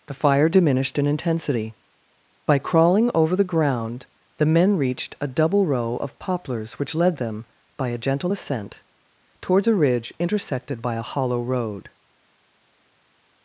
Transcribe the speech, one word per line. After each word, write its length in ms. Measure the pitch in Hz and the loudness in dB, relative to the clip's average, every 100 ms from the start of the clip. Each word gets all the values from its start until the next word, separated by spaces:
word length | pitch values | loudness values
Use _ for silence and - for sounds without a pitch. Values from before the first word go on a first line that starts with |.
| - | -14
The 60 | |
fire 340 | 139 147 139 160 | 0 2 4 4
diminished 480 | 190 165 127 135 - | 4 4 2 0 0
in 80 | |
intensity. 680 | 143 147 175 165 - 120 110 - _ _ _ _ _ _ - | 0 0 -2 -2 -2 -4 -4 -12 _ _ _ _ _ _ 0
By 100 | 139 | 0
crawling 540 | - 165 170 190 240 | 2 4 6 4 2
over 220 | 165 160 | 2 2
the 80 | 185 | 2
ground, 640 | 185 165 151 123 113 123 - _ _ _ | 0 2 2 0 -4 -8 -12 _ _ _
the 100 | 151 | 2
men 280 | 165 185 | 4 4
reached 400 | 196 131 127 - - | 2 0 -2 -8 -8
a 60 | 139 | -4
double 400 | 127 160 202 180 | 0 2 2 0
row 300 | 131 117 123 | 0 -2 -4
of 200 | 135 _ | -6 _
poplars 640 | - 180 - 120 110 - | -6 -6 -4 -6 -6 -8
which 160 | 139 | -6
led 220 | 156 180 160 | 0 0 0
them, 280 | 117 107 113 _ _ - | -6 -6 -12 _ _ -6
by 120 | 127 | -4
a 120 | 120 | -2
gentle 320 | 139 135 175 | -2 -2 -2
ascent, 520 | 196 - 123 101 - _ _ _ _ _ _ | -6 -4 -6 -6 -16 _ _ _ _ _ _
towards 260 | - 185 214 | 0 2 2
a 80 | |
ridge 380 | 208 143 123 117 - | 2 2 2 -4 -4
intersected 600 | 175 208 - 127 - 117 | -2 -2 -2 -6 -6 -6
by 140 | 120 | -4
a 140 | 113 113 | -4 -4
hollow 340 | 143 127 123 | -4 -2 -2
road. 460 | 120 127 113 101 - _ _ _ _ _ _ _ _ _ _ _ _ _ _ _ | -2 -2 -2 -6 -14 _ _ _ _ _ _ _ _ _ _ _ _ _ _ _